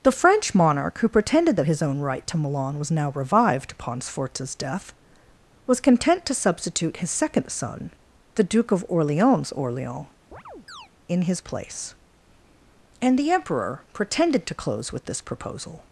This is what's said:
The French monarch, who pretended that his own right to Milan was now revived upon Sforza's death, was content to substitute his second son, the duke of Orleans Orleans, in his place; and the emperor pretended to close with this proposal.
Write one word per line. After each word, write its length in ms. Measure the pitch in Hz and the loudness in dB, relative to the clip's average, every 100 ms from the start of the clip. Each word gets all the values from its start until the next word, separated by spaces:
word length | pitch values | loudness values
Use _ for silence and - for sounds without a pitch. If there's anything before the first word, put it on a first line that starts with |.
The 80 | 269 | 4
French 440 | 254 349 427 - | 6 4 4 4
monarch, 420 | 190 165 143 - - | 4 4 4 -2 0
who 100 | 220 | 2
pretended 480 | 220 208 311 339 | 2 4 4 4
that 100 | 196 | 2
his 180 | 143 151 | 0 0
own 160 | 151 139 | 0 -2
right 260 | 143 127 - | -2 -4 -4
to 100 | 165 | -2
Milan 420 | 147 139 135 147 | -2 -2 -4 -6
was 100 | 147 | -2
now 220 | 160 147 | 0 0
revived 600 | 139 131 208 233 131 - | -4 2 4 4 0 -6
upon 260 | - - 123 | -10 -8 -8
Sforza's 560 | - - 135 - 147 | -8 -6 -6 -6 -10
death, 380 | - 131 170 - - _ - _ _ _ _ - | -8 -6 -6 -10 -20 _ -20 _ _ _ _ -2
was 140 | 247 | 2
content 440 | 277 247 285 359 | 4 4 4 2
to 80 | - | 0
substitute 640 | 262 196 170 - - 165 - | 0 0 0 -6 -4 -6 -4
his 140 | 180 | -6
second 380 | - 311 - - | -2 0 -2 -2
son, 420 | - 120 - 151 - _ _ _ | -8 -8 -8 -12 -16 _ _ _
the 80 | - | -2
duke 280 | 196 220 233 | 2 2 2
of 140 | 185 - | 0 0
Orleans 640 | 175 147 147 247 202 139 | 0 2 2 4 2 -2
Orleans, 560 | - 127 123 123 131 139 _ _ 453 - 403 - - - _ - | -6 -6 -4 -8 -10 -14 _ _ -20 -18 -20 -18 -20 -20 _ -2
in 160 | 175 | 0
his 180 | 175 180 | 0 -2
place; 520 | - 104 - - - - _ _ _ _ _ _ _ _ _ _ | -4 -10 -8 -12 -14 -16 _ _ _ _ _ _ _ _ _ _
and 160 | 254 254 | 2 2
the 100 | 294 | 2
emperor 540 | 370 - 139 87 131 _ | 0 0 -2 -2 -6 _
pretended 540 | - 202 - 339 277 - | -6 -4 2 2 2 -2
to 80 | |
close 360 | - - 110 117 | -6 -4 -4 -6
with 140 | - | -8
this 160 | - - | -8 -10
proposal. 600 | - 117 - - - 165 - | -8 -10 -8 -12 -14 -16 -20